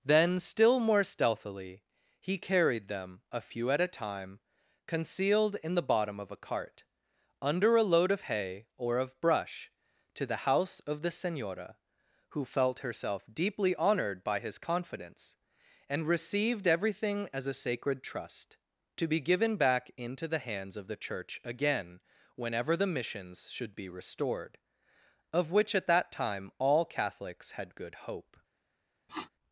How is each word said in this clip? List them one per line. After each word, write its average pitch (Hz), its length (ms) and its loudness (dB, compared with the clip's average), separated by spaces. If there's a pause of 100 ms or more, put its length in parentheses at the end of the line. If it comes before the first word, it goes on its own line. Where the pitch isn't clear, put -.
Then, 170 360 4
still 226 400 4
more 220 240 4
stealthily, 98 800 -2 (360)
he 185 180 -2
carried 151 500 2
them, 92 340 -8 (100)
a 120 100 -4
few 117 280 -2
at 147 120 2
a 180 60 2
time, 101 520 -8 (480)
concealed 196 760 0
in 170 120 -2
the 175 80 2
bottom 107 360 0
of 101 120 -10
a 101 60 -10
cart, - 480 -8 (560)
under 180 340 4
a 226 80 6
load 180 280 6
of 196 100 0
hay 101 540 -4
or 120 220 0
of 131 240 -4
brush, 143 500 2 (440)
to 139 100 -2
the 113 220 -2
house 160 340 4
of 151 220 -6
the 170 80 0
Senora, 98 680 -4 (520)
who 147 160 -2
felt 131 340 2
herself 110 520 -4
deeply 180 440 2
honored 147 480 2
by 104 160 0
his 113 180 -6
confidence, 113 760 -6 (520)
and 151 200 -2
received 202 600 2
everything 202 640 0
as 135 140 -4
a 135 80 -2
sacred 127 480 -2
trust, - 560 -8 (400)
to 165 100 0
be 156 120 0
given 180 360 2
back 131 420 2
into 123 300 -6
the 151 120 -2
hands 98 360 -6
of 98 120 -8
the 104 100 -4
Church - 460 -8
again, 120 560 -2 (360)
whenever 120 400 0
the 185 120 2
Missions 107 640 -6
should 110 240 -6
be 98 140 -6
restored, 92 680 -4 (720)
of 165 200 0
which 208 240 4
at 190 120 2
that 175 240 4
time 101 460 -4
all 147 280 4
Catholics - 680 -4
had 92 240 -8
good 85 200 -8
hope. - 420 -12 (1160)